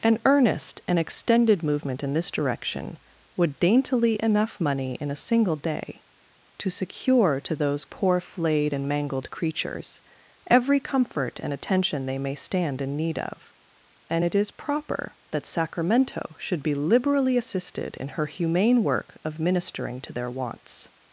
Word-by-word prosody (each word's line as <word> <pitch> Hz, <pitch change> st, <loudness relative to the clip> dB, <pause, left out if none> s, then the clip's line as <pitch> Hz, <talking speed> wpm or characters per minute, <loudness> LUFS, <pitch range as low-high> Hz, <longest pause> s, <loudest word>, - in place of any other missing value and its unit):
An 225 Hz, 0 st, +5 dB
earnest 270 Hz, -4 st, +4 dB
and 180 Hz, -, +3 dB
extended 220 Hz, +4 st, +3 dB
movement 145 Hz, -3 st, -2 dB
in 140 Hz, 0 st, -2 dB
this 165 Hz, +3 st, -1 dB
direction -, -, -3 dB, 0.4 s
would 170 Hz, -5 st, +1 dB
daintily 235 Hz, +3 st, +4 dB
enough 215 Hz, 0 st, +2 dB
money 135 Hz, -5 st, -1 dB
in 145 Hz, 0 st, -4 dB
a -, -, -3 dB
single 220 Hz, +1 st, +2 dB
day 155 Hz, +1 st, -5 dB, 0.5 s
to 190 Hz, -, -2 dB
secure 190 Hz, -, +2 dB
to 160 Hz, -, -2 dB
those 145 Hz, -1 st, 0 dB
poor 180 Hz, +5 st, +1 dB
flayed 155 Hz, -5 st, 0 dB
and 140 Hz, 0 st, -2 dB
mangled 145 Hz, -2 st, -2 dB
creatures 160 Hz, -2 st, -3 dB, 0.5 s
every 275 Hz, +1 st, +6 dB
comfort 245 Hz, -, -1 dB
and 145 Hz, -, -3 dB
attention 155 Hz, -2 st, 0 dB
they 130 Hz, 0 st, -2 dB
may 135 Hz, 0 st, -3 dB
stand 145 Hz, -2 st, -2 dB
in 140 Hz, +1 st, -3 dB
need 160 Hz, +2 st, -2 dB
of, -, -, -9 dB, 0.6 s
and 165 Hz, +1 st, +1 dB
it 175 Hz, +3 st, +1 dB
is 205 Hz, +1 st, +1 dB
proper 295 Hz, 0 st, -4 dB, 0.2 s
that -, -, -3 dB
Sacramento 175 Hz, +9 st, +1 dB
should 170 Hz, -7 st, -3 dB
be 150 Hz, -1 st, +1 dB
liberally 255 Hz, -, +3 dB
assisted 190 Hz, -7 st, -4 dB
in 135 Hz, -, -6 dB
her 150 Hz, +3 st, -2 dB
humane 185 Hz, -, +3 dB
work -, -, -1 dB
of 155 Hz, +1 st, -5 dB
ministering 175 Hz, -7 st, -1 dB
to -, -, -9 dB
their 125 Hz, 0 st, -4 dB
wants. 125 Hz, -2 st, -6 dB
165 Hz, 155 wpm, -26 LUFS, 145-220 Hz, 0.6 s, every